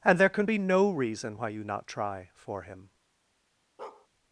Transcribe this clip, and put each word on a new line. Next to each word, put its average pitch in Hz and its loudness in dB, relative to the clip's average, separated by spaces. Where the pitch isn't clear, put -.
And 185 6
there 190 6
can 208 0
be 214 0
no 190 4
reason 113 -4
why 113 -6
you 107 -10
not 104 -6
try 98 -6
for 98 -10
him. 95 -18